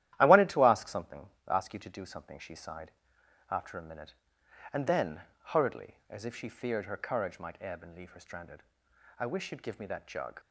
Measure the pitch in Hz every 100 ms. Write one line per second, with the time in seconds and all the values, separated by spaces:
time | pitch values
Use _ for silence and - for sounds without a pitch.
0 | _ - 139 196 196 156 127 107 - 95
1 | 82 73 98 _ - 95 - 104 98 98
2 | 92 80 76 71 - 80 - 80 80 _
3 | _ _ _ _ _ 95 - 92 82 78
4 | 76 _ _ _ _ - - 143 131 175
5 | 92 78 - _ - 165 127 - 50 _
6 | _ 101 117 - 117 - 123 113 98 101
7 | - 123 95 - 85 - 98 85 85 85
8 | 87 - - 87 76 76 _ _ _ _
9 | - - 120 180 - 143 - 101 98 87
10 | - 82 62 - _